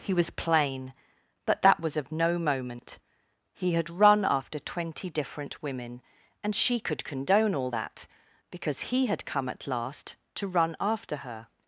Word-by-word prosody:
He 195 - -1
was 175 -1 +2
plain, 135 -5 +1 0.5
but - - +1
that - - +8
was 160 -2 -3
of 150 -2 -3
no 165 +2 +1
moment. 130 -6 -3 0.6
He 180 -1 -1
had 165 0 0
run 210 +3 +7
after 140 -2 0
twenty 165 +4 -5
different 145 -1 -5
women, 125 -4 -7 0.4
and 210 0 -1
she 240 +2 +5
could 155 -7 -3
condone 195 +10 +2
all 130 -2 -1
that, 115 -3 -5 0.4
because 170 - -4
he 260 0 +3
had 205 - -2
come 135 -3 -2
at - - -8
last 125 +1 -3 0.2
to 200 - -2
run 165 -3 +1
after 215 -6 -1
her. 115 -4 -10
155 Hz, 165 wpm, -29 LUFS, 135-180 Hz, 0.6 s, that